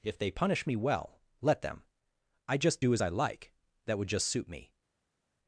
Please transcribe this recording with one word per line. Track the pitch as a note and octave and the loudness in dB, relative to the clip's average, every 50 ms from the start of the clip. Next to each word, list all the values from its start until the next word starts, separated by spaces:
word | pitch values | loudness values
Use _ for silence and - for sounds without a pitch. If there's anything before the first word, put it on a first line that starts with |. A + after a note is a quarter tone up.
| - | -4
If | G#2+ - | -6 -4
they | - G#2 G2 | -2 -4 -4
punish | - - E3+ G3+ F3 - - | 0 0 0 0 0 0 0
me | D#3 B2 | -2 -2
well, | G#2+ A2 C#3+ B2+ E2+ - - - _ _ _ _ _ | 0 0 0 0 -2 -4 -8 -16 _ _ _ _ _
let | - D3 D3 - | 0 0 2 2
them! | - - - - - _ _ _ _ _ _ _ _ _ _ _ _ | 0 -8 -8 -10 -16 _ _ _ _ _ _ _ _ _ _ _ _
I | - C3+ | -2 -2
just | C#3 C3+ E3 - - | 2 4 2 2 4
do | C3 B2 | 4 4
as | A#2+ G#2+ | 4 4
I | G#2 | 2
like.' | F2 E2+ G#2+ C#3+ A#2+ - - - - _ _ _ _ _ _ _ | 0 0 0 -2 -2 -4 -10 -16 -20 _ _ _ _ _ _ _
'That | - A2 | -4 -2
would | G2 G2+ F#2 | -2 0 0
just | G#2+ F#2+ - | 0 0 0
suit | - - B2 F#2 | 0 -2 -4 -4
me.' | - E2 C2+ - _ _ _ _ _ _ _ _ _ _ _ _ _ _ _ _ | -4 -12 -14 -14 _ _ _ _ _ _ _ _ _ _ _ _ _ _ _ _